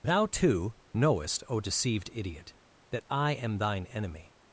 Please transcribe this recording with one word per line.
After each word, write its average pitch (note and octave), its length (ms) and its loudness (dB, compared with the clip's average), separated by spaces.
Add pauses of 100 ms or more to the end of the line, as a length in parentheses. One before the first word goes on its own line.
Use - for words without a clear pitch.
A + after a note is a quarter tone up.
Thou, F#3+ 220 4
too, A2+ 480 2 (220)
knowest, A2+ 520 2
O A#2 120 -2
deceived G#2+ 520 -2
idiot! A2 440 -8 (360)
that A#2+ 160 -4
I C#3+ 260 0
am A2+ 260 -2
thine G2+ 300 0
enemy. F2+ 460 -8 (200)